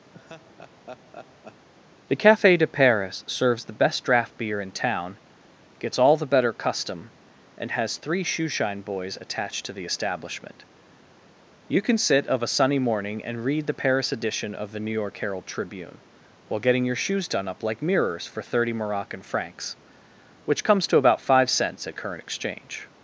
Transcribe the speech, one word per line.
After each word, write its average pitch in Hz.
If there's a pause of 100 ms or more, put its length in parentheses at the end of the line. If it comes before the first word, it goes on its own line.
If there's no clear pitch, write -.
(2000)
The 147
Cafe 208
de 160
Paris 110
serves 120
the -
best 139
draft 120
beer 107
in 95
town, 95 (640)
gets -
all 135
the 151
better 127
custom, 113 (480)
and -
has 117
three 175
shoeshine 113
boys 95
attached -
to 107
the 95
establishment. - (1000)
You 165
can 226
sit 139
of 120
a 117
sunny 139
morning 107
and 117
read 147
the 147
Paris 131
edition 110
of 104
the 107
New 110
York 104
Herald 98
Tribune 92 (460)
while 107
getting 127
your 123
shoes 196
done 98
up -
like 110
mirrors 143
for 104
thirty 117
Moroccan 104
francs - (680)
which -
comes 196
to 170
about 127
five 131
cents -
at -
current 87
exchange. - (160)